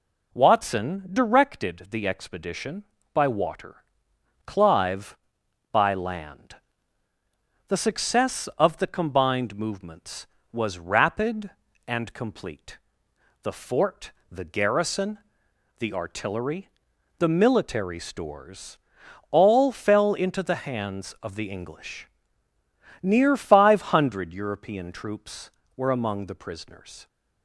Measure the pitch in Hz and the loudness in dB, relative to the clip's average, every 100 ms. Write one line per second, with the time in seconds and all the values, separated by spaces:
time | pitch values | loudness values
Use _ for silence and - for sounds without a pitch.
0 | _ _ _ 120 143 226 - 113 117 196 | _ _ _ 4 6 6 2 -4 -4 -6
1 | 190 196 233 254 269 - 95 85 92 113 | -4 -2 4 4 4 -2 -8 -8 -10 -4
2 | 98 95 - 92 85 82 127 185 - _ | -4 -4 -8 -10 -8 -8 -10 -10 -14 _
3 | _ 156 143 107 85 80 - - _ _ | _ 0 0 0 -4 -6 -18 -20 _ _
4 | _ _ _ _ - - 208 127 92 98 | _ _ _ _ -6 2 4 6 2 -2
5 | 101 - _ _ _ _ _ 110 101 95 | -10 -20 _ _ _ _ _ 2 2 0
6 | 90 87 76 71 _ - _ _ _ _ | -4 -8 -10 -18 _ -20 _ _ _ _
7 | _ _ _ _ _ _ _ 190 226 - | _ _ _ _ _ _ _ -2 -2 -4
8 | - 233 254 - - - 160 - 190 - | 0 2 0 -4 -12 2 0 2 -6 -4
9 | 160 135 131 127 117 104 110 98 87 82 | 0 2 2 0 -4 -6 -6 -6 -14 -18
10 | - - - _ _ 113 110 90 85 107 | -16 -18 -18 _ _ -4 -4 -4 2 4
11 | 156 - 220 214 208 _ _ _ - 120 | 4 2 -4 -4 -10 _ _ _ -6 -6
12 | 113 - 113 - 95 76 - - _ _ | -6 -8 -10 -8 -12 -12 -20 -20 _ _
13 | _ _ _ _ 104 - - 127 196 _ | _ _ _ _ -8 -8 -4 0 0 _
14 | - _ _ 92 82 104 101 135 170 - | -20 _ _ -14 -8 -2 0 0 -2 -2
15 | 196 214 _ _ _ _ _ _ 110 95 | -4 -6 _ _ _ _ _ _ -6 -6
16 | 85 - 107 107 127 175 - _ _ _ | -8 -8 -6 -4 -4 -6 -12 _ _ _
17 | _ _ 165 165 226 247 - 117 92 85 | _ _ 2 4 4 4 0 -6 -6 -8
18 | - - 80 73 67 95 - - _ _ | -12 -10 -10 -12 -16 -18 -20 -20 _ _
19 | - - _ 151 196 240 277 - - 208 | -20 -20 _ 6 6 6 2 0 4 4
20 | 208 202 185 190 180 170 151 117 101 95 | 4 0 -2 -4 -4 -6 -6 -6 -6 -8
21 | - - 110 98 104 95 82 78 - - | -12 -12 -10 -8 -8 -8 -12 -14 -16 -18
22 | - _ _ _ _ _ _ _ - - | -20 _ _ _ _ _ _ _ -20 -6
23 | 185 220 277 277 - 202 208 214 - 165 | 2 4 4 0 6 8 8 6 4 2
24 | 139 101 85 90 104 101 - 98 87 - | 2 -2 -8 -8 -6 -8 -8 -10 -10 -10
25 | 110 107 - - - _ _ - 131 127 | -10 -10 -12 -18 -18 _ _ -6 -2 0
26 | 113 101 95 95 - 82 - - - - | -2 -4 -8 -12 -12 -12 -16 -20 -20 -20
27 | - _ _ _ | -20 _ _ _